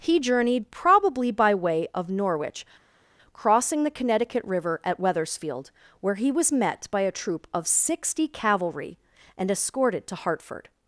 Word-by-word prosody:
He 335 +1 +3
journeyed 245 -3 +1
probably 360 -9 +4
by 215 -2 +4
way 170 -4 -1
of 180 -1 -5
Norwich, 190 -6 -3 0.7
crossing 245 +8 +2
the 300 - -1
Connecticut 240 -1 -1
River 175 -4 -3
at 180 -1 -3
Wethersfield, 160 -7 -3 0.3
where 200 +1 -1
he 255 +7 0
was 320 +1 +3
met 255 -8 -1
by 200 -1 0
a 190 - +1
troop 165 -3 -6
of 170 -1 -4
sixty 320 - +2
cavalry 185 - -2 0.4
and 185 +1 -2
escorted 240 +6 0
to - - -8
Hartford. - - -6
205 Hz, 150 wpm, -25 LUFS, 180-255 Hz, 0.7 s, probably